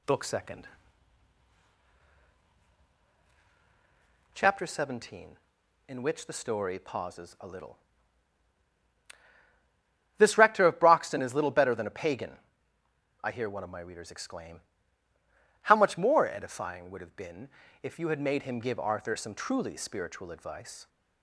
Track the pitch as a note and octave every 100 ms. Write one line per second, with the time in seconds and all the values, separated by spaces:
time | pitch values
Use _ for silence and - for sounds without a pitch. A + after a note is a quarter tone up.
0 | - C3+ - G2+ - - - - _ _
1 | _ _ _ _ _ _ _ _ _ _
2 | _ _ _ _ _ _ _ _ _ _
3 | _ _ _ _ _ _ _ _ _ _
4 | _ _ _ - G3 G3 F3 - C#3 A#2+
5 | - F#2+ E2+ - _ _ _ _ - B2+
6 | C3 D#3+ - D3+ - G#2+ F#2+ F#2 - G#2+
7 | F2+ F2 F2 - G2 F2+ D#2 - _ _
8 | _ _ _ _ _ _ _ _ _ _
9 | _ - - - _ _ _ _ _ _
10 | _ - G#3 - A3 A3 F3 D#3+ E3+ E3
11 | - C3+ C3 C3+ D3+ B2 C3 A2+ G#2 -
12 | E3 C3 - C2 _ _ _ _ _ _
13 | _ _ A2 G#2+ G#2+ G2+ F#2 F2+ F2 F2
14 | E2+ E2+ - F2+ E2 E2+ _ _ _ _
15 | _ _ _ _ _ _ - G#3+ G3 -
16 | G#3 D4+ B2+ G2+ G#2 - F2+ F2+ F2+ F#2
17 | F2 - F2+ F2 C#3 - - _ C3+ -
18 | E3 D3 C#3+ C#3+ C#3 A#2+ A#2+ A#2 G#2+ G#2+
19 | - G#2+ A2+ G2+ - C4 C3 D2 - G2+
20 | E2+ - F2+ D#2+ D#2+ D2+ A#2 - - _
21 | _ _